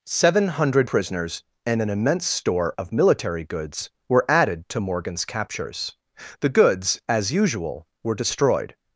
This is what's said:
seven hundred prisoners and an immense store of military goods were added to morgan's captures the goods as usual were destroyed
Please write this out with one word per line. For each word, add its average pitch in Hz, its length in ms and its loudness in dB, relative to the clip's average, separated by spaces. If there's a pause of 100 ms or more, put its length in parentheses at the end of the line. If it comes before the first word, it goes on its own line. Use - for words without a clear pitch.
seven 185 440 2
hundred 139 420 2
prisoners 92 600 -2 (220)
and 117 160 0
an 107 80 0
immense 110 380 0
store 90 500 0
of 92 160 -8
military 113 500 2
goods 78 460 -8 (180)
were 123 220 4
added 127 400 2
to 117 120 -4
morgan's 90 440 -4
captures - 720 -8 (460)
the 143 80 2
goods 117 580 2
as 110 240 0
usual 107 560 -2 (160)
were 113 120 -2
destroyed 110 600 0 (200)